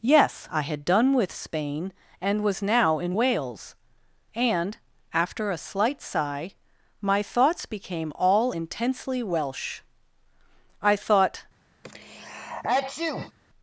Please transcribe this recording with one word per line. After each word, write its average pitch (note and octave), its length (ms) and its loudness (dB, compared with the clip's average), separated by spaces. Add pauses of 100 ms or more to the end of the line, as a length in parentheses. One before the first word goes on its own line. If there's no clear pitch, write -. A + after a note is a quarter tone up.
Yes, A#3+ 500 4
I D#3 120 0
had D3 200 -6
done A#3 300 4
with A#3+ 180 2
Spain, D#3 600 -6 (260)
and G3+ 240 0
was G#3 200 0
now G3+ 340 2
in F3 200 -2
Wales; F3+ 600 -2 (600)
and, G#3+ 420 0 (380)
after F#3 360 0
a F3 60 -2
slight A#3 460 -2
sigh, D3 480 -2 (500)
my G3+ 220 2
thoughts C4+ 420 2
became E3 500 -6
all G#3 380 4
intensely B3 720 -2
Welsh. D#3+ 600 -4 (1000)
I G#3 140 4
thought G3 480 2 (2250)